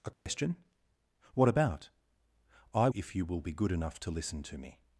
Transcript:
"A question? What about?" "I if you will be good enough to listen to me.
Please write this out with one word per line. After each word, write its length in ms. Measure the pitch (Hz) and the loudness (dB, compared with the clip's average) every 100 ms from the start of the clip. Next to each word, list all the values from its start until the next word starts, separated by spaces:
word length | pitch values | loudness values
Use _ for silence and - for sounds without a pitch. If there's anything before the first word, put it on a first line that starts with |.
"A 60 | - | -12
question? 480 | - - - 151 170 _ _ _ _ _ _ - | -10 -8 -4 -4 -4 _ _ _ _ _ _ -6
What 120 | - 127 | 4 6
about?" 440 | 120 156 73 - _ _ _ _ _ _ - - | 6 2 -2 -10 _ _ _ _ _ _ -20 -4
"I 160 | 110 127 | 2 2
if 220 | 107 - | 2 -4
you 100 | 95 | -4
will 160 | 87 87 | -2 -2
be 120 | 82 | -4
good 180 | 78 104 | -2 0
enough 300 | 87 80 - | 0 -2 -6
to 100 | - | -6
listen 320 | 82 - 78 | -6 -6 -8
to 160 | 71 71 | -10 -12
me. 220 | 65 - _ | -14 -18 _